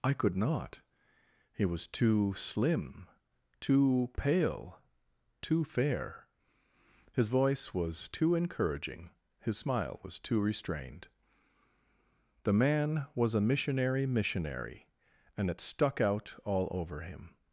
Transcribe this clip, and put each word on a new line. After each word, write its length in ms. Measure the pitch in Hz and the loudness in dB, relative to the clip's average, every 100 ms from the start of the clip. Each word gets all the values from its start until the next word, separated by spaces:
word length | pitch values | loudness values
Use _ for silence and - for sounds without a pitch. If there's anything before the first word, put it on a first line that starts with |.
I 100 | 131 | 0
could 220 | 139 107 | 2 2
not. 460 | 92 117 160 - - _ _ _ _ _ _ _ | 2 0 0 -4 -14 _ _ _ _ _ _ _
He 120 | - | -2
was 200 | 98 85 | 0 0
too 480 | - - 117 107 101 | -6 2 4 4 2
slim, 720 | 95 - - 131 147 67 - 92 _ _ _ _ _ | 0 -4 0 0 0 -4 -12 -20 _ _ _ _ _
too 500 | - 139 139 127 123 - | 2 4 6 4 0 -2
pale, 640 | 139 180 131 - 60 - _ _ _ _ _ _ | 0 2 0 -2 -10 -16 _ _ _ _ _ _
too 220 | - 165 | -2 0
fair. 640 | 151 - 143 95 - - - _ _ _ _ _ _ _ - | 0 0 0 0 -4 -12 -20 _ _ _ _ _ _ _ -6
His 160 | - 110 | -2 2
voice 440 | 127 135 139 - | 4 2 2 -2
was 340 | 92 82 82 - | -2 -2 -2 -6
too 260 | - 160 | 0 2
encouraging, 760 | 170 175 - 90 73 - - 82 _ _ _ | 2 0 0 0 0 -6 -10 -16 _ _ _
his 200 | - 110 | -4 -4
smile 420 | 139 123 73 - | -2 -2 -4 -8
was 160 | 87 - | -12 -12
too 220 | - 113 | 0 2
restrained. 680 | 104 107 - 78 64 92 - _ _ _ _ _ _ _ _ _ _ _ _ _ | 2 0 -4 -6 -8 -14 -20 _ _ _ _ _ _ _ _ _ _ _ _ _
The 100 | - | 2
man 540 | 101 135 151 151 156 139 | 4 4 2 0 -2 -4
was 200 | 123 117 | 0 2
a 80 | 110 | 2
missionary 640 | 107 139 - 131 127 131 135 | 2 2 0 0 0 0 2
missionary, 840 | 120 101 98 78 64 58 - _ _ _ _ _ - | 2 0 -2 -4 -4 -8 -12 _ _ _ _ _ -4
and 140 | 95 | -2
it 120 | 85 | -2
stuck 400 | - - 143 - | -4 0 0 2
out 380 | 107 104 - - | 2 2 -4 -12
all 240 | - 95 95 | -2 0 0
over 300 | 90 82 76 | -2 -4 -6
him. 340 | 85 73 82 _ _ | -10 -12 -16 _ _